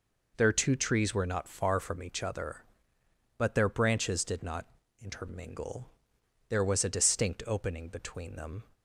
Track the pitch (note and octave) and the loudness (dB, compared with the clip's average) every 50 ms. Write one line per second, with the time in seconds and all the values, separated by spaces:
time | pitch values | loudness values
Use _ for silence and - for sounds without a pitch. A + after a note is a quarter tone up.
0 | _ _ _ _ _ _ _ - A#2 A2 G#2 - - C#3 C3+ B2+ - - B2 A2 | _ _ _ _ _ _ _ 4 4 6 6 4 2 2 2 2 2 2 4 4
1 | G#2+ G2 - G2+ F#2 F2+ F2+ F2 - - - - - F#2+ F#2+ F#2+ - - G2 F2+ | 4 2 2 0 0 0 -2 -4 -4 -6 -6 0 2 2 2 2 0 -2 -6 -6
2 | F2+ F2+ - - G2 F#2+ - - C#2 D2+ - - - - _ _ _ _ _ _ | -6 -8 -6 -4 -4 -4 -4 -4 -6 -6 -8 -10 -16 -20 _ _ _ _ _ _
3 | _ _ _ _ _ _ _ - A#2 A2 - A#2+ G#2+ G2 - - A2+ A2+ A2+ G#2+ | _ _ _ _ _ _ _ 0 0 2 4 4 2 4 4 2 4 4 4 2
4 | - - F#2 F2 - - F#2+ F2 - F2 D#2+ E2+ - _ - _ _ _ _ _ | 0 0 0 -2 0 -2 -4 -4 -4 -6 -6 -6 -8 _ -20 _ _ _ _ _
5 | A2+ G2+ - - - F#2 F2+ F2 E2 E2+ F2+ - - - - - B2 - _ _ | -12 -12 -8 -8 -8 -10 -8 -10 -10 -10 -8 -8 -6 -6 -6 -8 -12 -14 _ _
6 | _ _ _ _ _ _ _ _ _ _ A2 G#2+ G2 G2 G2 - - F#2+ - F#2+ | _ _ _ _ _ _ _ _ _ _ 2 2 4 4 4 2 2 0 2 4
7 | - - - - A#2 F#2 F2 - - A2+ A2 G2 - G2+ E2+ E2 E2 E2+ - G#2 | 4 2 4 4 0 0 0 -4 -2 -2 -2 0 0 -4 -4 -4 -8 -10 -10 -10
8 | - - - F2+ F2+ F#2 G2 F2 D#2 D#2 E2 G#2 A2+ - _ _ | -10 -10 -10 -8 -10 -10 -10 -10 -8 -8 -8 -10 -12 -14 _ _